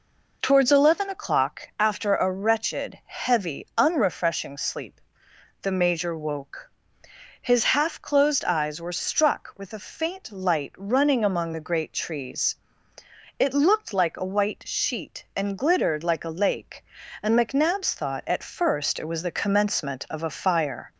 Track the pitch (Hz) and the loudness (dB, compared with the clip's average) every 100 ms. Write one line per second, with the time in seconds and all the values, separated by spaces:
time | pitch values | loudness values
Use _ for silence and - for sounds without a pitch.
0 | _ _ _ _ - 277 262 285 294 330 | _ _ _ _ 4 4 6 6 6 4
1 | 392 381 - 147 131 - - - 214 208 | -2 -6 0 2 2 -2 -16 -2 -2 0
2 | 208 202 185 190 208 220 - 147 110 - | 0 2 0 0 0 0 0 -6 -8 -10
3 | _ - - 240 180 139 - - 285 349 | _ -8 2 2 2 -8 -4 2 2 4
4 | 196 - 170 - 143 143 - 151 113 _ | 0 2 -2 -2 -8 -8 -6 -6 -10 _
5 | _ _ _ - - _ 196 185 180 170 | _ _ _ -20 -20 _ -2 2 2 2
6 | 175 160 151 147 139 - - _ _ _ | -2 -4 -4 -4 -6 -16 -18 _ _ _
7 | - - - - - 247 - 269 320 - | -20 -20 -20 -12 0 2 4 2 0 -4
8 | - 285 294 277 - 165 151 151 170 175 | 2 4 4 2 0 0 -2 -4 -8 -6
9 | - - 294 175 - - 196 208 - - | -4 2 2 2 -8 -12 -10 -10 -12 -6
10 | 320 381 - 196 185 160 143 - 196 254 | -4 -4 -12 -4 0 0 -2 -10 -2 2
11 | 294 254 208 180 165 160 156 165 156 - | 4 4 2 0 -2 -4 -2 -2 -2 -8
12 | - 151 127 147 - - _ _ _ - | -6 -6 -6 -4 -4 -6 _ _ _ -20
13 | - - - _ 277 285 311 427 - 196 | -20 -20 -20 _ 0 4 4 4 2 0
14 | 170 - 190 202 208 - - - - 226 | 0 0 -2 0 0 -2 -8 -4 -2 -4
15 | 151 - - - 202 196 277 359 190 151 | -8 -14 -8 -4 -4 0 2 2 2 0
16 | 170 165 165 165 196 147 - - _ - | 0 -2 -4 0 0 0 -8 -20 _ -20
17 | - - 214 233 233 269 311 392 - - | -18 -6 2 2 2 2 2 0 -4 -4
18 | 143 135 - 180 - - 339 151 156 - | -4 -4 -4 -4 -4 -2 0 0 -2 -6
19 | 160 165 170 - 202 202 208 - 143 131 | -4 -4 -4 -4 0 2 0 -2 -4 -8
20 | - 143 160 - 190 170 147 127 - | -8 -6 -6 -2 0 2 0 -6 -12